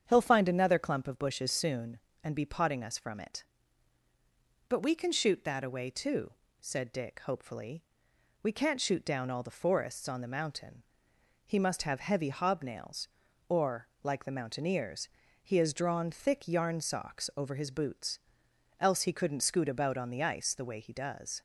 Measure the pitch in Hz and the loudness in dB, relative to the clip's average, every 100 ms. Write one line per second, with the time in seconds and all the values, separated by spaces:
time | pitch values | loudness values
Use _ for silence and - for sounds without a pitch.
0 | - 240 - 226 180 180 190 175 - 143 | 8 6 8 6 6 4 6 4 4 -2
1 | 135 127 139 - 131 - 165 127 117 117 | -2 -2 -2 -2 -2 0 0 -2 -6 -12
2 | _ _ 160 147 143 - 165 131 110 - | _ _ -4 -2 -4 0 0 0 -6 -8
3 | 120 104 87 - - _ _ _ _ _ | -8 -10 -10 -14 -16 _ _ _ _ _
4 | _ _ _ _ _ _ _ 208 294 330 | _ _ _ _ _ _ _ 0 2 0
5 | 349 330 220 170 - 135 131 127 127 - | 0 4 4 4 0 -4 -4 -4 -6 -4
6 | 277 262 82 _ _ _ - 139 123 131 | -2 -2 -2 _ _ _ -6 -4 -4 -6
7 | 117 - - 131 - 117 107 160 _ _ | -8 -8 -6 -6 -6 -10 -8 -12 _ _
8 | _ _ _ _ 220 - 302 277 - 185 | _ _ _ _ -4 2 0 2 0 0
9 | - 135 127 123 120 - 170 185 120 - | 0 -2 0 -2 -6 -2 2 2 0 -6
10 | - 127 120 135 156 - - 120 _ _ | -6 -6 -4 -4 -4 -8 -14 -20 _ _
11 | _ _ _ _ _ 202 185 175 156 135 | _ _ _ _ _ 2 2 0 -2 -2
12 | 170 202 143 135 180 185 135 101 - - | 0 0 0 0 2 2 -2 -8 -10 -12
13 | - _ _ _ _ 175 143 117 - _ | -12 _ _ _ _ 2 2 -2 -10 _
14 | 143 139 - 135 113 - 160 185 107 73 | -4 -2 -4 -6 -6 -4 0 0 -2 -8
15 | - _ _ _ - 185 160 143 175 170 | -12 _ _ _ 0 4 4 2 0 2
16 | 170 - - 285 - 170 165 165 - 120 | -2 0 0 0 0 0 0 -2 -2 -4
17 | - - - - 139 139 143 135 143 - | -6 -8 -8 -4 -4 -4 -4 -2 -2 -2
18 | - - _ _ _ _ _ _ 190 180 | -8 -8 _ _ _ _ _ _ 2 4
19 | - - 180 143 - 180 143 127 139 127 | 0 0 0 2 0 2 0 2 0 0
20 | 123 123 156 - - - 123 110 - 113 | -4 -2 -2 -2 -4 -4 -6 -8 -10 -8
21 | 139 - - - | -8 -8 -10 -10